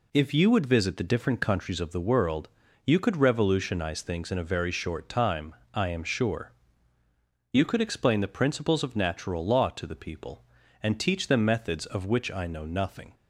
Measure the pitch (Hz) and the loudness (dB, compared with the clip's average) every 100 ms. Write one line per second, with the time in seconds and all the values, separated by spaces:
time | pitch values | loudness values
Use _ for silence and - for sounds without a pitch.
0 | _ 143 139 143 202 240 131 123 95 - | _ 0 2 4 6 4 4 2 2 -4
1 | 90 120 - 120 - 92 - 87 82 90 | -2 0 0 0 0 0 -2 -6 -4 -4
2 | 87 127 85 78 73 _ _ _ - 175 | 0 2 2 -2 -8 _ _ _ 0 2
3 | 240 170 131 117 98 95 - 90 80 78 | 2 4 4 4 2 2 0 -4 -4 -6
4 | - 85 82 92 85 90 87 87 90 80 | -6 -6 -4 -6 -2 -2 -2 -4 -4 -6
5 | - 123 113 80 78 - _ 110 92 85 | -4 -2 0 -2 -8 -18 _ -4 -4 -4
6 | 80 - 120 80 - _ _ _ _ _ | -6 -2 -2 -2 -10 _ _ _ _ _
7 | _ _ _ _ _ 127 156 226 220 - | _ _ _ _ _ 2 2 2 -2 0
8 | 131 107 98 - 139 - 156 156 135 110 | 2 2 0 0 0 0 0 0 0 0
9 | 90 85 - 85 87 127 95 - 78 82 | 0 -2 -6 -4 2 2 2 -4 -12 -10
10 | - 78 - - _ _ _ _ 107 107 | -12 -12 -12 -14 _ _ _ _ -4 0
11 | - 185 - 131 107 117 - 80 - 101 | 0 -2 2 2 4 2 -2 -4 -4 -6
12 | 92 123 - 95 87 80 78 87 95 - | 0 -2 0 -6 -6 -6 -4 -4 -4 -6
13 | - _ | -20 _